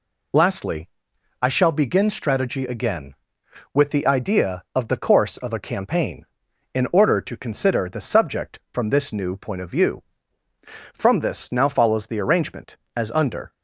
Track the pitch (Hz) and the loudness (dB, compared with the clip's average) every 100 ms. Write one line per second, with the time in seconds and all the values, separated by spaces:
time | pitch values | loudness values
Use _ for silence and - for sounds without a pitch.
0 | _ _ _ 147 180 - 98 80 82 _ | _ _ _ 2 2 0 -4 -6 -8 _
1 | _ _ _ _ 131 - 170 151 131 180 | _ _ _ _ -2 2 2 2 0 2
2 | 208 - - 135 131 135 131 117 117 85 | 0 0 -2 -2 -2 -4 -6 -4 -2 -4
3 | 69 - _ _ _ - - 139 143 147 | -8 -20 _ _ _ -20 -2 0 2 2
4 | 135 135 123 214 101 90 _ 135 113 123 | 2 0 2 0 0 -4 _ -4 -2 -4
5 | - 190 104 - 117 107 - 107 98 175 | 4 4 4 -4 -6 -6 -6 -6 -2 -2
6 | 113 67 - _ _ _ _ 135 127 175 | -2 -6 -18 _ _ _ _ -2 2 4
7 | 208 101 - 113 117 104 196 123 95 104 | 4 2 -2 -8 -8 -2 0 0 -2 -6
8 | - 214 170 95 - - _ - 107 143 | 2 2 2 -6 -8 -14 _ -4 0 0
9 | 139 107 92 95 - 92 92 139 175 67 | 0 -4 -4 -6 -6 -8 -4 0 0 -2
10 | _ _ _ _ _ _ - - - - | _ _ _ _ _ _ -20 -20 -20 0
11 | 226 202 110 101 - 123 143 - 117 110 | 2 4 0 -4 -4 0 2 2 2 2
12 | - 107 98 175 - 87 - - _ - | -2 -4 0 0 0 -8 -16 -20 _ -6
13 | 110 156 143 82 - _ | -2 0 -2 -4 -12 _